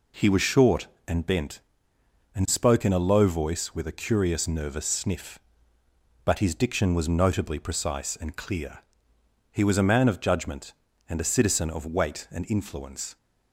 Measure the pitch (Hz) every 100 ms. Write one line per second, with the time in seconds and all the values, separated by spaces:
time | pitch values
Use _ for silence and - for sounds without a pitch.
0 | _ - 104 95 - 139 127 82 - _
1 | - 85 82 92 71 - _ _ _ _
2 | _ _ _ - 95 - 123 117 107 92
3 | 90 104 101 82 78 76 - 82 76 -
4 | - 107 90 80 - 80 73 73 - -
5 | 101 107 - - _ _ _ _ _ _
6 | _ _ - 87 98 - 123 - 95 85
7 | 80 85 92 90 78 76 - - 80 71
8 | - - 80 - - 90 69 - _ _
9 | _ _ _ _ _ - 101 98 98 117
10 | 127 92 - 87 - 71 - _ _ _
11 | _ 82 80 - 104 - 80 80 76 87
12 | 78 - - - 90 104 - 73 67 65
13 | - - _ _ _